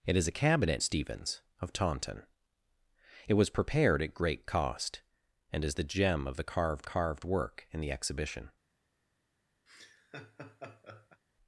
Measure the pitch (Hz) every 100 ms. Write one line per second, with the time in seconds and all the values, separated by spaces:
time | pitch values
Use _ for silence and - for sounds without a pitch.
0 | - 92 82 - 147 160 87 69 - 80
1 | 67 52 - - _ _ 90 - 92 71
2 | - - - _ _ _ _ _ _ _
3 | - - - 104 98 - - 147 135 71
4 | 78 - 85 73 - 87 69 60 - -
5 | _ _ _ _ _ 78 76 - 76 95
6 | 98 80 67 65 78 - 82 73 - 92
7 | 82 78 85 92 64 - - 80 73 67
8 | - 71 76 - - _ _ _ _ _
9 | _ _ _ _ _ _ _ - - _
10 | _ 143 - - 113 _ 113 - - 110
11 | _ - _ _